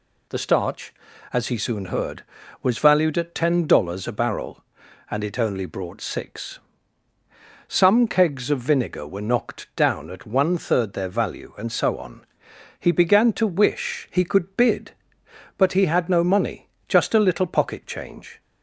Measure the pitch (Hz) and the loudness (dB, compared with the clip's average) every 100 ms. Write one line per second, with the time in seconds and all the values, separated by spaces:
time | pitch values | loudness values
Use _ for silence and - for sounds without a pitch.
0 | _ _ _ 131 - 156 104 - - _ | _ _ _ -8 2 2 2 -6 -16 _
1 | - - - 123 - 117 - 107 92 127 | -20 -20 -4 -4 -2 -4 -4 -4 -4 -4
2 | 80 73 - - - - 127 117 151 151 | -4 -8 -16 -20 -20 -4 -2 4 4 4
3 | 156 160 170 - 170 175 156 143 87 92 | 0 -2 -6 -4 0 0 2 2 2 -6
4 | 123 110 120 82 67 - _ _ - - | -6 -4 -2 -2 -8 -12 _ _ -20 -20
5 | _ 107 104 127 110 95 90 98 87 - | _ -6 -6 -2 -2 -2 -6 -6 -10 -10
6 | - - - - - - _ _ _ _ | -8 -8 -8 -14 -16 -16 _ _ _ _
7 | _ _ _ _ - - _ - 190 233 | _ _ _ _ -20 -20 _ 2 4 6
8 | 233 - 175 135 123 139 120 143 92 80 | 2 4 2 0 -4 -2 2 0 0 -6
9 | 76 95 104 120 - - - - 143 90 | -8 -6 0 0 -2 -18 -16 0 0 0
10 | 78 92 - 123 156 180 - 135 107 - | -8 -12 -2 0 0 -2 0 0 0 -4
11 | 92 104 104 65 64 - 113 - 135 69 | -4 -2 -2 -4 -14 -8 -6 -2 -2 -2
12 | 64 57 _ _ - - - _ 175 170 | -10 -14 _ _ -20 -20 -20 _ 0 2
13 | 175 202 240 - 220 170 208 - - - | 4 4 4 2 -2 2 2 0 -10 -12
14 | - - 180 196 165 - 240 - - _ | -4 -2 2 0 0 0 2 2 -8 _
15 | _ _ _ - - - 185 185 175 170 | _ _ _ -20 -20 0 2 4 2 2
16 | 170 175 175 196 123 - _ _ _ 180 | 2 0 4 2 0 -6 _ _ _ 2
17 | - 220 202 - 185 - - 107 - - | 4 2 2 2 0 0 0 -6 -10 -10
18 | 62 57 - - _ _ | -10 -14 -18 -20 _ _